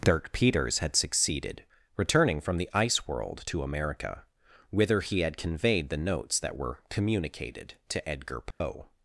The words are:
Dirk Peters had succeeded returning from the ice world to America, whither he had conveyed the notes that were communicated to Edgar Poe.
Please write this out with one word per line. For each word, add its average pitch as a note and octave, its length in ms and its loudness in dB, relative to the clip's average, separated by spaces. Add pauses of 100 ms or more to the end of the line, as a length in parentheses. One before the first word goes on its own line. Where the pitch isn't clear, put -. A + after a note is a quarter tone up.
Dirk E2 280 4
Peters D#2 480 2
had D#2 160 -4
succeeded - 680 0 (320)
returning G2+ 460 4
from F2+ 160 0
the F2 160 0
ice A2 340 2
world A1+ 380 -6
to D#2 180 -2
America, C#2+ 600 -4 (460)
whither G#2 300 4
he F#2 220 0
had D#2+ 160 0
conveyed E2 520 0
the D2+ 80 -2
notes D#2+ 400 -2
that - 200 -4
were B1 320 -6
communicated F#2+ 840 -2 (120)
to - 180 -6
Edgar C2+ 360 -6
Poe. - 460 -8 (160)